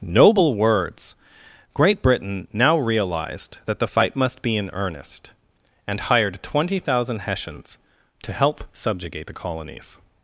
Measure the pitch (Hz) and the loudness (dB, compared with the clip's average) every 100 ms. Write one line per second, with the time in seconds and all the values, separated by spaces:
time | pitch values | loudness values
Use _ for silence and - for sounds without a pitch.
0 | 92 95 175 196 165 107 110 104 80 - | 2 6 8 6 2 4 2 2 0 -8
1 | - - _ - - - _ - 165 208 | -18 -18 _ -20 -20 -20 _ 2 2 4
2 | 131 123 98 98 85 107 135 165 117 110 | 2 2 0 -8 -6 2 4 4 2 0
3 | 95 82 78 67 - - - - 110 - | 0 -2 -6 -10 -14 -10 -6 -2 0 2
4 | 101 135 127 - 117 110 98 92 98 76 | 2 0 -2 -2 -4 -2 -4 -4 -4 -6
5 | - - - _ _ _ _ _ - 98 | -14 -18 -20 _ _ _ _ _ -8 -6
6 | - 120 104 92 - 147 175 190 - 123 | 2 2 2 -4 -2 -2 0 -2 0 0
7 | 120 110 98 95 - 76 - - _ _ | 0 -4 -4 -6 -6 -12 -16 -20 _ _
8 | _ _ - - 143 151 - - 117 95 | _ _ -10 0 0 0 -14 -4 -4 -2
9 | 85 82 78 - 90 80 73 71 - - | -6 -10 -12 -10 -8 -8 -10 -14 -18 -20
10 | _ _ | _ _